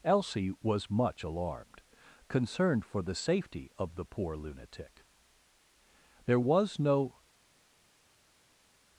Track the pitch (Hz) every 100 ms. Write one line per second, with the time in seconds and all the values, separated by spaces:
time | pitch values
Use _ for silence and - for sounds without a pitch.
0 | 165 202 185 107 95 95 110 104 - 104
1 | 120 - 87 82 87 64 - - _ -
2 | - - _ 135 120 - 185 123 - 104
3 | 90 90 - 190 - 82 67 - 92 85
4 | 85 - 87 78 76 67 - - 76 -
5 | _ _ _ _ _ _ _ _ _ _
6 | _ - - 123 123 170 208 - 147 139
7 | 131 - _ _ _ _ _ _ _ _
8 | _ _ _ _ _ _ _ _ _